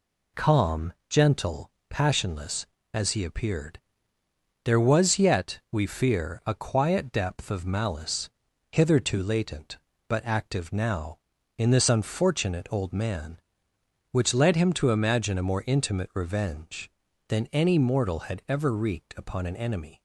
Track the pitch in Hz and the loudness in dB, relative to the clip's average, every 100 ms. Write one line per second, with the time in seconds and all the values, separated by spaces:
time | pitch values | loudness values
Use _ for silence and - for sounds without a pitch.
0 | _ _ _ - - 151 85 80 82 - | _ _ _ -2 4 4 4 0 -6 -10
1 | _ 147 147 139 92 78 - _ _ - | _ 4 4 4 -2 -6 -14 _ _ 0
2 | 147 - 98 76 78 - - _ _ 110 | 0 2 -2 -8 -8 -10 -10 _ _ -4
3 | 101 110 85 - 110 85 73 - _ _ | -2 -2 -4 -4 -4 -4 -8 -16 _ _
4 | _ _ _ _ _ _ - 117 120 151 | _ _ _ _ _ _ 2 4 6 6
5 | 185 - 190 110 - - _ 110 101 - | 4 4 4 4 0 -12 _ -2 -2 0
6 | 131 101 78 - - 107 - 131 147 190 | 2 2 -2 -6 -6 -6 -2 0 2 0
7 | 139 110 92 - - 98 87 95 113 78 | -2 -2 -2 -6 -8 -6 -2 -2 -2 -4
8 | 80 - - _ _ _ _ - 160 151 | -6 -6 -8 _ _ _ _ 2 4 4
9 | - 101 95 110 107 76 - - _ _ | 2 -4 -2 -2 -4 -10 -14 -20 _ _
10 | _ 110 117 107 - 98 85 101 117 92 | _ -4 -2 -4 -2 -8 -4 -2 -2 -2
11 | 76 - _ _ _ - 113 127 - 117 | -6 -14 _ _ _ -2 2 4 4 2
12 | - - 185 - 98 87 - 107 92 95 | 0 0 0 0 -4 -6 -6 -6 -4 -4
13 | 113 90 80 82 _ _ _ _ _ _ | -4 -6 -10 -16 _ _ _ _ _ _
14 | _ 127 - 123 156 165 180 165 139 110 | _ 0 2 4 4 4 2 2 2 2
15 | 107 120 104 92 92 95 123 139 - 95 | 2 0 0 -2 0 -2 0 0 0 -4
16 | 92 95 85 104 98 76 82 - - _ | -4 -6 -4 -2 -4 -6 -12 -16 -16 _
17 | _ _ _ 110 117 147 170 175 123 135 | _ _ _ -4 -2 0 2 4 4 2
18 | 107 80 - 90 - 143 151 107 113 85 | 0 -4 -6 -10 -6 -2 -2 0 -2 -4
19 | _ - - 95 90 92 117 101 73 - | _ -16 -8 -6 -4 -4 -4 -4 -8 -16